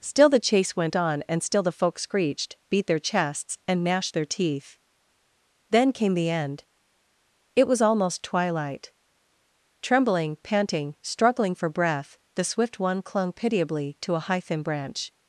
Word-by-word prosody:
Still 290 +2 +7
the 265 -3 +6
chase 190 -6 +2
went 165 -2 -1
on, 160 -5 0
and 165 0 -1
still 205 - +2
the 180 -2 0
Folk 175 0 -1
screeched, 170 -9 -2
beat 195 0 +1
their 165 -3 +2
chests, 155 -2 -1
and 180 -1 +1
gnashed 180 +1 0
their 160 -3 -1
teeth. 145 -4 -3 0.9
Then 245 +4 +5
came 210 -6 0
the 170 -1 0
end. 150 -3 -4 0.9
It 260 +1 +6
was 255 -2 +3
almost 205 -5 +2
twilight. 175 - -3 0.9
Trembling, 185 -12 +2
panting, 170 -6 -2
struggling 230 -5 +2
for 170 -2 -3
breath, 155 -3 -1 0.2
the 185 - 0
Swift 230 +2 -1
One 185 0 -1
clung 185 -2 -3
pitiably 160 -11 -2
to 175 - -1
a - - -1
high 185 +4 -1
thin 165 -3 -5
branch. 150 -3 -5
180 Hz, 155 wpm, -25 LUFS, 160-205 Hz, 0.9 s, Still